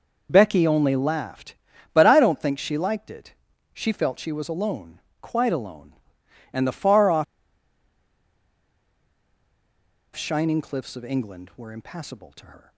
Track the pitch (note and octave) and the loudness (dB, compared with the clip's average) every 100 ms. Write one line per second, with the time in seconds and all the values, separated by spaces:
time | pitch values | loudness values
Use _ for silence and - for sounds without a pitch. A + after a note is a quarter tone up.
0 | _ _ - E3 G#3+ F#3 E3 D#3 D3 C3+ | _ _ 4 4 6 4 2 2 2 0
1 | C#3 D#3+ G#2+ - - - _ - _ D#3+ | -2 -4 -8 -14 -20 -20 _ -20 _ 6
2 | F3 D4+ A3+ C#3+ D3+ C#3 - D3+ F#3 A3 | 8 8 6 2 -4 -6 -6 -4 -2 -4
3 | - D#2 - _ _ _ _ - - - | -8 -16 -18 _ _ _ _ -6 -6 -2
4 | C#3+ B2+ E3 D3+ D3+ E3 G#3 C3 E2 F2 | -4 -4 -8 -6 -6 -4 -4 -6 -10 -20
5 | _ _ - A3+ B3 D#3+ G#2 D#2 D2+ _ | _ _ -6 -2 0 -2 -6 -14 -20 _
6 | _ _ _ _ _ C3 C3 - G3 G#3 | _ _ _ _ _ -2 -2 0 2 4
7 | G#3 D#3+ - _ _ _ _ _ _ _ | 4 0 -4 _ _ _ _ _ _ _
8 | _ _ _ _ _ _ _ _ _ _ | _ _ _ _ _ _ _ _ _ _
9 | _ _ _ _ _ _ _ _ _ _ | _ _ _ _ _ _ _ _ _ _
10 | _ - - D#3 D#3+ D#3 - C3+ - B2+ | _ -14 -6 -2 0 -2 -4 -10 -10 -14
11 | A#2 C3+ G#2+ F2+ F2+ - A2+ A2 - F3 | -6 -6 -6 -14 -18 -16 -14 -14 -14 -16
12 | D3 G#2+ D#2 - - - _ | -14 -16 -18 -20 -20 -20 _